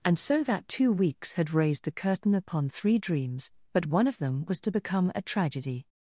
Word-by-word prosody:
And 175 Hz, -1 st, +4 dB
so 290 Hz, -, +4 dB
that 250 Hz, -5 st, -2 dB
two 260 Hz, -2 st, +3 dB
weeks 185 Hz, -8 st, 0 dB
had 165 Hz, -3 st, -1 dB
raised 155 Hz, -3 st, +2 dB
the 155 Hz, -, -2 dB
curtain 195 Hz, +5 st, 0 dB
upon 165 Hz, -7 st, -1 dB
three 210 Hz, +10 st, +2 dB
dreams, 135 Hz, -, -2 dB, 0.2 s
but 180 Hz, -2 st, +1 dB
one 175 Hz, -, +3 dB
of 270 Hz, -, -2 dB
them 140 Hz, +1 st, -3 dB
was 190 Hz, -2 st, 0 dB
to 215 Hz, -, 0 dB
become 190 Hz, -3 st, 0 dB
a -, -, -3 dB
tragedy. 135 Hz, -9 st, -3 dB
175 Hz, 210 wpm, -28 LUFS, 150-200 Hz, 0.2 s, And